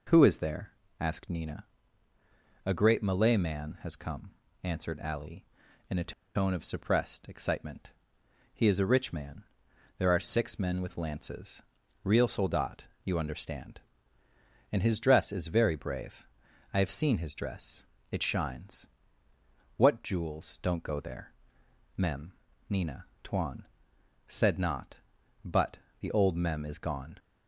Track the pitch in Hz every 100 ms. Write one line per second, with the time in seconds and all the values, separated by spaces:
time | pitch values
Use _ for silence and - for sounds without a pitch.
0 | - 165 123 - 80 78 104 _ _ _
1 | 82 - - 85 80 73 - _ _ _
2 | _ _ _ _ _ _ - 87 107 113
3 | 101 92 110 113 85 76 76 87 85 -
4 | - 73 92 _ _ _ 92 80 - 76
5 | 78 76 76 87 _ _ _ _ _ 90
6 | 85 - _ - 95 90 - 87 - 90
7 | - - - - - 85 78 71 - _
8 | _ _ _ _ _ _ 110 95 98 127
9 | - 78 71 76 - _ _ _ _ _
10 | 92 87 - 117 - - 92 90 90 -
11 | 80 73 - - - - _ _ _ _
12 | 95 113 120 - 95 80 64 - - _
13 | - 85 76 78 - 71 62 - _ _
14 | _ _ _ _ _ _ _ 101 110 110
15 | 135 123 - 101 82 107 107 78 73 65
16 | 53 - - _ _ _ _ 98 95 -
17 | 151 98 80 - 69 - - - - _
18 | _ 90 - 98 73 62 101 - - _
19 | _ _ _ _ _ _ _ - 127 120
20 | - 92 82 78 - - 92 87 - 73
21 | 69 - - _ _ _ _ _ _ -
22 | 90 71 85 - _ _ _ 98 82 65
23 | - _ - 95 78 65 - _ _ _
24 | _ _ _ - 107 87 87 71 - -
25 | _ _ _ _ 92 90 78 - _ _
26 | 92 107 98 85 87 78 76 73 85 71
27 | 76 98 _ _